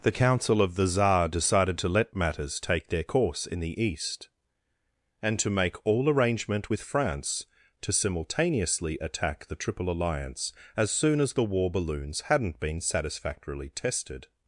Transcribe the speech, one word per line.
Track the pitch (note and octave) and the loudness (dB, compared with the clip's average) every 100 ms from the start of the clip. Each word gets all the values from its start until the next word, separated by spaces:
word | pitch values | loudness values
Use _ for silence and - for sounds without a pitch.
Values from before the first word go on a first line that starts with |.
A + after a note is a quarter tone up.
The | A#2+ | 0
Council | - B2+ B2+ - G#2+ | 4 4 4 2 4
of | G2 | 4
the | F2+ F#2+ | 4 2
Tsar | F#2 G2+ F#2 E2+ | 4 4 4 4
decided | E2 - G2+ F#2 E2+ | 2 2 4 4 0
to | F2+ | 2
let | F#2+ A#2 | 2 0
matters | G2+ E2 D2+ C#2+ - | 0 -2 -2 -6 -8
take | - E2+ - | -2 -2 0
their | E2+ | -4
course | - C3+ G2+ D2 | 0 2 2 -2
in | - F2+ | -6 -4
the | E2 - | -4 -2
East, | A2+ - - - - _ _ _ _ _ _ _ _ _ | -2 -2 -8 -10 -16 _ _ _ _ _ _ _ _ _
and | A2 A2 | -2 0
to | - | 0
make | G2 F2+ - | 2 0 0
all | G#2+ A2 C#3+ | 0 2 4
arrangement | C#3 A#2+ A2+ - G#2 - | 4 4 2 -2 -2 0
with | A2 | -4
France | - C#3+ B2 C#2+ - - - _ _ _ | 0 -2 0 -2 -4 -6 -10 _ _ _
to | - | -4
simultaneously | G2 G2+ F2 D#2+ - F3 C#3 E2+ - D#2+ D#2+ | 0 0 -2 -4 -2 0 2 0 -2 -2 -4
attack | D2+ - D#2+ D2+ - | -6 -2 -4 -4 -12
the | D#2 | -6
Triple | - - F#2 | -6 -4 -4
Alliance | E2+ E2+ D2+ C2+ C2 - - - - | 0 -2 -2 -6 -8 -10 -12 -8 -2
as | A2 | -2
soon | - D#3 D3 | 2 2 2
as | C#3 | 2
the | - | 0
war | A2 F#2+ F#2 | 0 2 2
balloons | F#2 E2 D2 C#2+ - | 0 -2 -4 -6 -8
hadn't | - D3+ G2+ - | 0 0 0 -4
been | D#2 E2 | -4 -4
satisfactorily | - E2+ D2+ - D#2+ - - C#2 C#2 | -2 -2 -4 -6 -8 -8 -10 -8 -8
tested. | - B2+ - - C2+ - _ | -6 -4 -4 -8 -14 -16 _